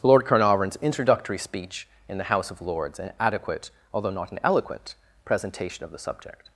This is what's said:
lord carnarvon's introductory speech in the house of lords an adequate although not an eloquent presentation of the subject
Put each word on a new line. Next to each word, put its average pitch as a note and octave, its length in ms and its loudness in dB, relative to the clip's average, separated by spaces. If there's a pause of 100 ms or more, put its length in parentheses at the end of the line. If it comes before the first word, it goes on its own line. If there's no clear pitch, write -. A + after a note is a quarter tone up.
lord C3 220 8
carnarvon's G2+ 520 4
introductory B2+ 600 2
speech - 500 -10 (220)
in G2 80 -6
the F#2+ 60 -4
house G2 260 0
of F2+ 100 -14
lords E2 380 -6
an F#2+ 220 -10
adequate G#2 500 -4 (240)
although G2+ 160 -2
not F#2 220 -6
an G2 120 -10
eloquent - 520 -2 (300)
presentation G2 580 -4
of D#2+ 80 -14
the E2 80 -16
subject - 560 -12